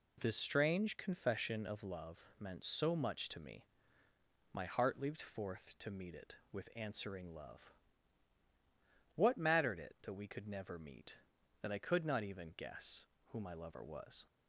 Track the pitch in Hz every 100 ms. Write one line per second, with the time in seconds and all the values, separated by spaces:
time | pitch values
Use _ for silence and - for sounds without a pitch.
0 | _ - 117 - - 143 151 175 214 -
1 | - 175 127 113 - 110 107 104 101 85
2 | 80 85 - - 101 87 - - 156 170
3 | 123 - - - 71 52 - _ _ _
4 | _ _ _ _ _ 98 90 - 127 -
5 | 139 156 - - 98 92 - - 107 95
6 | 90 80 - - _ 101 - 113 107 -
7 | 107 95 90 80 69 58 - - _ _
8 | _ _ _ _ _ _ _ _ _ -
9 | _ - 214 170 160 165 139 87 73 -
10 | - 98 104 - 104 101 95 87 76 62
11 | - - _ _ _ _ 104 101 - 175
12 | 156 127 101 92 85 - 64 - - -
13 | - _ _ 113 95 82 82 62 62 76
14 | - - - _